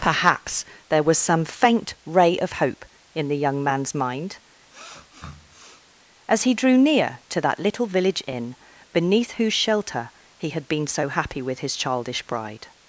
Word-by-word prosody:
Perhaps - - +2 0.2
there 155 -1 +4
was 165 +1 +4
some 165 -1 +3
faint 230 - +2
ray 175 +2 +4
of 185 - -3
hope - - -2 0.3
in 155 -3 -3
the 145 - -1
young 140 -1 -1
man's 135 0 -1
mind, 140 +7 -4 1.9
as 225 +2 +3
he 255 0 +4
drew 255 +2 +5
near 275 +1 +4
to - - -2
that - - 0
little 210 +4 -1
village 185 -2 0
inn 125 -2 -7 0.4
beneath 195 +8 +2
whose 225 -2 0
shelter 200 - 0 0.3
he 160 - -5
had 150 -3 -8
been 150 -1 -1
so 145 0 -1
happy 140 -2 -4
with 130 0 -5
his 135 -1 -3
childish 125 -2 -3
bride. 110 -2 -9
155 Hz, 160 wpm, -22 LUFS, 135-205 Hz, 1.9 s, drew